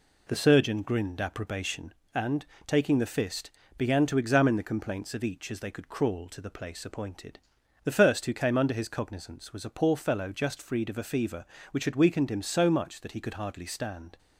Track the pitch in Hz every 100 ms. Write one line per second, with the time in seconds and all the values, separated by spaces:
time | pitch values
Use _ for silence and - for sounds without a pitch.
0 | _ _ - 117 151 143 120 107 101 120
1 | 98 90 95 - 104 98 92 - 85 -
2 | _ - 113 143 - - - 147 143 139
3 | 113 - 95 - - _ _ - 123 135
4 | 143 135 117 139 135 110 - 110 113 98
5 | 104 120 113 90 - 107 104 - - -
6 | 135 90 87 - 98 - 87 85 95 -
7 | 101 90 - - _ _ _ _ - 131
8 | 185 - - 113 127 123 135 113 110 -
9 | 113 92 - 85 - 104 110 - 160 147
10 | - 113 95 95 139 - - 120 113 107
11 | 113 139 107 85 - - - 143 - 123
12 | 170 165 131 104 - - 175 156 95 -
13 | - 110 117 98 104 - 87 - 113 90
14 | 82 - _